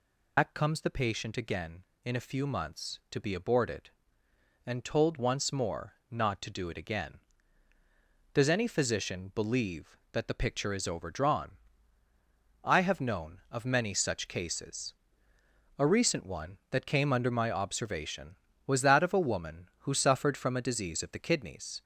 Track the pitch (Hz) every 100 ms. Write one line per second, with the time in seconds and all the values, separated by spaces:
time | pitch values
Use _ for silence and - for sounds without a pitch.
0 | _ _ _ - 151 - 151 156 170 -
1 | 120 107 113 110 113 101 82 87 - _
2 | 123 123 - 135 143 110 76 - - -
3 | _ - 104 92 110 123 110 69 - _
4 | _ _ _ _ _ _ - 123 - 151
5 | 160 160 120 135 - 139 110 73 - _
6 | _ 113 110 98 - 101 87 80 92 107
7 | 73 - _ _ _ _ _ _ _ _
8 | _ _ _ - 139 180 240 - 127 104
9 | - 90 95 113 107 127 104 80 - -
10 | _ 117 - - 117 - 104 98 95 85
11 | 85 85 139 120 - - _ _ _ _
12 | _ _ _ _ _ _ 123 160 185 180
13 | 127 98 80 90 _ 120 123 123 110 92
14 | - 82 - 107 85 - - - - _
15 | _ _ _ _ _ _ _ - 147 220
16 | - 156 95 87 80 101 _ 131 - 143
17 | 143 123 123 120 113 90 98 - 117 85
18 | 76 - 71 - _ _ - 135 139 143
19 | 175 196 151 98 80 80 90 _ - 139
20 | 143 131 147 135 131 127 123 117 92 78
21 | 85 - - 165 95 - - -